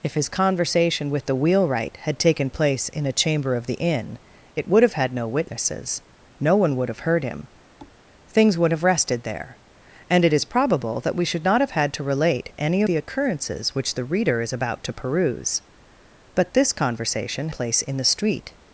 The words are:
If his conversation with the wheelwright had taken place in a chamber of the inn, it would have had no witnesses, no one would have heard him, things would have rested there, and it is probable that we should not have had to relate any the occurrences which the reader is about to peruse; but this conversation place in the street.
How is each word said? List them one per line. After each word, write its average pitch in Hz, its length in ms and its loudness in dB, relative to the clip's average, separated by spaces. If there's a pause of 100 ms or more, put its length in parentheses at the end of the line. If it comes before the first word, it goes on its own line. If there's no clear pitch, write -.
If 151 120 -4
his 147 140 0
conversation 170 800 2
with 139 160 -2
the 135 80 2
wheelwright 147 640 2
had 151 160 -4
taken 151 320 2
place 139 400 0
in 151 160 -6
a 135 80 -2
chamber 143 420 0
of 120 120 -4
the 127 100 -4
inn, 143 420 -4 (380)
it 151 120 -4
would 214 140 6
have 240 120 4
had 131 180 0
no 120 160 -2
witnesses, - 760 -6 (380)
no 156 160 4
one 160 200 2
would 127 120 -2
have 113 120 -8
heard 165 220 0
him, 87 260 -10 (800)
things 220 280 4
would 170 120 4
have 160 140 0
rested 147 400 0
there, - 340 -10 (500)
and 180 160 6
it 165 80 6
is 151 120 2
probable 143 560 0
that - 160 -2
we 175 80 0
should 165 200 -4
not 202 160 4
have 277 120 0
had 147 220 0
to 143 100 -8
relate 139 540 0
any 175 280 2
the 180 120 2
occurrences 151 760 -4
which - 200 -2
the 127 100 -4
reader 147 380 0
is 117 100 -4
about 120 320 -4
to 117 100 -6
peruse; 143 680 -2 (760)
but 180 180 2
this 269 200 4
conversation 120 760 -4
place 120 320 -4
in 135 140 -6
the 131 80 -4
street. - 500 -2 (200)